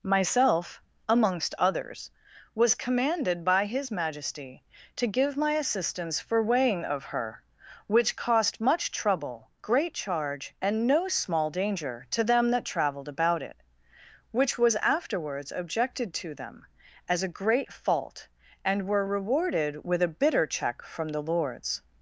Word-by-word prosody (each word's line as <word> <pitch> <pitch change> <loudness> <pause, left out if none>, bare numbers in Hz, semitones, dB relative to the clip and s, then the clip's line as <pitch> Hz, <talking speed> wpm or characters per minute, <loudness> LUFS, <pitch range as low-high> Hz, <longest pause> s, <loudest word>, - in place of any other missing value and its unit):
Myself, 195 -1 +2 0.3
amongst 215 -7 +3
others, 185 +1 -1 0.5
was 230 0 +6
commanded 250 - -1
by 190 +2 +4
his 260 +3 -4
Majesty 150 -7 -5 0.3
to 245 - 0
give 265 +6 0
my 300 0 +2
assistance 180 - -1
for 225 0 +1
weighing 235 -5 +2
of 140 -3 -4
her, 110 -1 -6 0.4
which 230 +2 +3
cost 225 -3 +2
much 270 +10 +2
trouble, 145 - -2
great 280 +9 +1
charge 150 -7 -4
and 220 +5 +1
no 325 +7 +3
small 160 - +1
danger 155 - -3
to 230 - +2
them 240 +1 +4
that 245 -1 +1
travelled 140 0 -2
about 165 +3 +1
it; 60 - -11 0.7
which 255 +2 +2
was 235 -2 +5
afterwards 150 - -1
objected 225 +3 -2
to 160 -4 -5
them - - -12 0.4
as 180 0 +1
a 185 -3 -4
great 225 +7 +1
fault, - - -3 0.3
and 195 0 0
were 200 -1 +2
rewarded 200 - -1
with 175 0 0
a 175 -3 +1
bitter 295 - +3
check - - -3
from 160 -1 -6
the 150 -1 -3
Lords. 155 -5 -2
195 Hz, 140 wpm, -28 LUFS, 160-240 Hz, 0.7 s, was